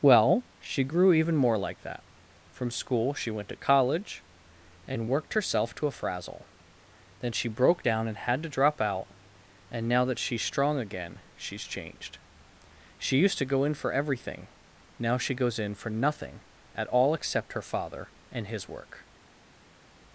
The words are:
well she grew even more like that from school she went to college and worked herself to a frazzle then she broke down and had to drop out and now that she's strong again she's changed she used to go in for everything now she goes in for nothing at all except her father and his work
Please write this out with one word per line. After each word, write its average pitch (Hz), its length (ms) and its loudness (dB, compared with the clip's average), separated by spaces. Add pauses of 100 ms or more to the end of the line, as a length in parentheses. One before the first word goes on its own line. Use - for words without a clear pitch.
well 131 380 8 (180)
she - 240 -2
grew 175 300 4
even 160 220 4
more 120 240 4
like 87 240 -6
that - 180 -10 (520)
from 123 180 -4
school 123 420 0
she - 160 -6
went 107 200 -6
to 101 60 -8
college 139 680 2 (640)
and 117 220 -4
worked 139 260 -2
herself 117 420 0
to 151 120 -2
a - 40 0
frazzle 90 560 -6 (720)
then 120 140 -4
she - 160 -2
broke 123 340 2
down 113 260 2
and 107 100 -4
had 135 260 -2
to 160 60 -8
drop 143 300 2
out 101 280 -2 (640)
and 117 180 -4
now 123 160 4
that 127 140 -2
she's - 240 -4
strong 147 360 0
again 95 420 -8 (140)
she's - 280 -10
changed - 560 -12 (800)
she - 180 0
used 185 220 4
to 135 80 -2
go 135 180 2
in 151 80 0
for 127 180 -4
everything 135 580 -4 (500)
now 117 180 2
she 123 160 -2
goes 123 260 0
in 104 140 -2
for 104 160 -8
nothing 110 520 -2 (340)
at 110 140 -4
all 131 260 4
except - 380 -4
her 107 100 -4
father 85 460 -6 (220)
and 110 180 -6
his 110 200 -6
work - 380 -14 (1080)